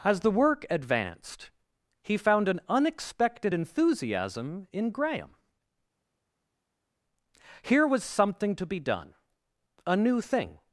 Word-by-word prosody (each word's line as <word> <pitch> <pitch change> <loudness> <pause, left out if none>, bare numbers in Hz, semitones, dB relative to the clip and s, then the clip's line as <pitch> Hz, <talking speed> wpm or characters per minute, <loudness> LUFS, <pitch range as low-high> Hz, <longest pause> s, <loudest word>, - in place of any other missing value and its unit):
As 200 -3 +3
the 220 - +4
work 290 +7 +3
advanced, 120 - -3 0.5
he 210 0 -1
found 210 -1 +3
an 190 -2 +1
unexpected 235 - 0
enthusiasm 165 - -2
in 220 +5 -2
Graham. 295 +7 -4 2.3
Here 295 +5 +5
was 265 -6 +2
something 205 +1 0
to 185 - -6
be 190 +1 -5
done, - - -4 0.7
a 180 +1 +3
new 235 +4 +3
thing. 255 +4 -3
210 Hz, 110 wpm, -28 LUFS, 175-245 Hz, 2.3 s, Here